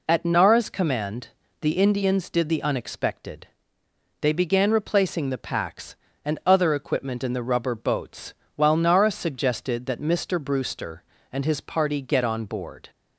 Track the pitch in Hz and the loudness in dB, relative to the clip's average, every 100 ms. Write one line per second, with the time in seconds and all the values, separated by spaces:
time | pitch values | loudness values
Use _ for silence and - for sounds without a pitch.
0 | - 165 170 170 196 233 226 - 165 123 | 2 0 4 6 6 6 2 -2 0 0
1 | 101 113 - _ _ _ 151 170 202 202 | -2 -6 -10 _ _ _ -2 2 2 2
2 | 196 190 - 170 156 160 147 135 - - | 2 0 0 -2 0 0 0 -2 -6 -4
3 | 117 - 92 76 - _ _ _ _ _ | -4 -4 -12 -14 -16 _ _ _ _ _
4 | _ _ 147 151 170 190 202 220 - 202 | _ _ -2 0 0 2 4 0 2 0
5 | 190 - 139 127 - 117 87 - - - | 2 -2 -4 -4 -2 -4 -4 -10 -18 -20
6 | _ _ 147 160 - 190 175 147 - 147 | _ _ -6 -2 4 4 4 0 -2 -4
7 | 135 123 127 127 120 123 127 113 127 107 | -2 -4 -2 -2 0 -2 0 -2 -2 -2
8 | 78 - - - _ - 151 160 170 180 | -4 -14 -18 -18 _ 0 2 4 4 4
9 | 214 - 165 131 131 120 - 120 127 127 | 2 0 -6 0 -2 -2 -4 -4 -2 -4
10 | 147 170 - 175 139 135 131 - 87 82 | -2 -2 -2 -4 -2 -2 -2 -6 -8 -10
11 | _ _ _ 131 139 151 - - 151 147 | _ _ _ -4 -2 -2 -4 -2 -2 -2
12 | 135 135 117 113 107 104 82 69 - _ | 0 0 0 -2 -4 -6 -8 -12 -20 _
13 | _ | _